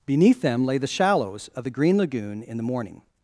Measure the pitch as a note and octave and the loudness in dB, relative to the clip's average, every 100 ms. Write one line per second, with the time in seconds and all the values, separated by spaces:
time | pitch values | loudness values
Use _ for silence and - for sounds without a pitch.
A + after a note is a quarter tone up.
0 | - C#3 G3+ B3 D3+ A#2+ C3 C3+ C3 - | 0 6 6 6 0 0 -2 -2 -4 0
1 | F#3+ F#3+ G2+ G#2 - - B2+ B2+ D#3 G3 | 2 2 -2 -10 -14 -10 -10 0 2 2
2 | F3 B2+ G#2 G#2 A#2+ A2+ A#2 B2+ G2+ E2 | 0 -4 -8 -10 -10 -8 -4 -6 -8 -14
3 | _ _ | _ _